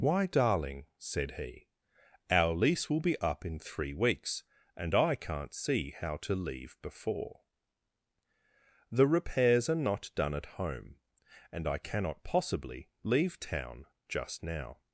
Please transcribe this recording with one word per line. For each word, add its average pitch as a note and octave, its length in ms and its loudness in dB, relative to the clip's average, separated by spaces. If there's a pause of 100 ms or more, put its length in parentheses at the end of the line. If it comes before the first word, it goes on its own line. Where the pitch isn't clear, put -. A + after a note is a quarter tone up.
"Why F3 240 4
darling!" F2 600 2 (100)
said - 360 -4
he, - 340 -10 (640)
"our E2+ 240 6
lease B2+ 340 2
will D#3 140 2
be E3 160 0
up D#2 260 -2
in D#2+ 160 -4
three C#2+ 320 -6
weeks, F2+ 520 -2 (300)
and F2 200 -2
I C#3+ 200 4
can't D2 400 -6
see F2+ 360 -2
how D2+ 260 -6
to - 180 -4
leave C2+ 460 -6
before. - 640 -6 (1500)
"The B2+ 160 6
repairs B2+ 640 4
are D#3+ 140 0
not G2+ 340 -2
done D2 180 0
at - 220 -6
home, C#2 440 -6 (520)
and E2 160 -4
I C#2+ 80 0
cannot F2 480 -4
possibly C#2 640 -4 (160)
leave C#3+ 360 0
town B1 480 -8 (200)
just - 340 -6
now. D#2 380 -6 (140)